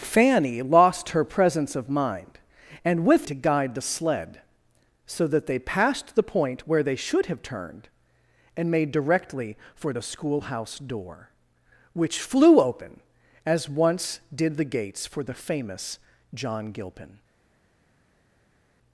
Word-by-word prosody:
Fanny 220 - +4
lost 175 +6 +6
her 160 -3 +2
presence 165 -5 +1
of 135 -1 -6
mind 140 -4 -3 0.4
and, 170 0 +1
with 320 0 +5
to 145 - -7
guide 135 -3 0
the 135 - -7
sled, 140 - -3 0.7
so 170 - -1
that 155 -1 0
they 130 -2 -2
passed 230 - 0
the 220 - +5
point 130 -8 -3
where 155 -1 +3
they 140 -3 -2
should 370 - 0
have - - -7
turned - - -12 0.7
and 170 0 -2
made 160 -3 +1
directly 150 -8 -1 0.2
for 155 -4 -5
the 120 -2 -5
schoolhouse 145 -8 -5
door, 105 - -12 0.6
which 165 -3 -1
flew 310 +6 +8
open, - - -4 0.4
as 160 0 0
once 165 +3 0
did 160 0 -1
the 160 - 0
gates 100 -7 -6
for 145 -2 -7
the 130 - -9
famous 120 - -7 0.3
John 110 -1 -7
Gilpin. 100 -4 -14
150 Hz, 135 wpm, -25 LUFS, 130-170 Hz, 0.7 s, flew